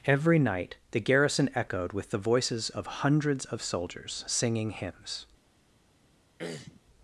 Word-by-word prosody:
Every 155 Hz, +4 st, +6 dB
night 95 Hz, -, 0 dB
the -, -, -1 dB
garrison 140 Hz, +4 st, +4 dB
echoed 95 Hz, -7 st, -3 dB
with 100 Hz, -, -6 dB
the 120 Hz, -, -1 dB
voices 115 Hz, +2 st, +1 dB
of -, -, -8 dB
hundreds 145 Hz, -1 st, +2 dB
of 115 Hz, -, -8 dB
soldiers 90 Hz, 0 st, -5 dB
singing 115 Hz, -3 st, 0 dB
hymns. 100 Hz, -, -9 dB
120 Hz, 120 wpm, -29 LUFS, 105-140 Hz, -, Every